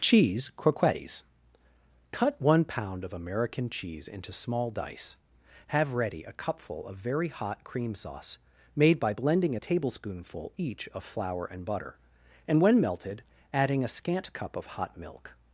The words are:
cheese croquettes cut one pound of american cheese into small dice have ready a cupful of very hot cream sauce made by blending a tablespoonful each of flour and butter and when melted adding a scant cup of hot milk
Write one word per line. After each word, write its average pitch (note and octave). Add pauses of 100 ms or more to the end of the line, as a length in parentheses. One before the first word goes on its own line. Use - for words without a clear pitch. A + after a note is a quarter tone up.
cheese B2+
croquettes - (840)
cut C#4+
one D#3
pound F#2+
of F2+
american G#2+
cheese D#2+
into G2+
small A#2+
dice - (520)
have D3
ready G#2
a G2
cupful -
of F#2+
very C3
hot G#2+
cream A#2+
sauce - (360)
made D#3
by A2
blending D3
a A#2
tablespoonful F#2+
each D3+
of -
flour F#2
and F2+
butter G#2 (480)
and D#3
when A3
melted G2 (300)
adding C3+
a -
scant -
cup -
of -
hot -
milk D2+ (160)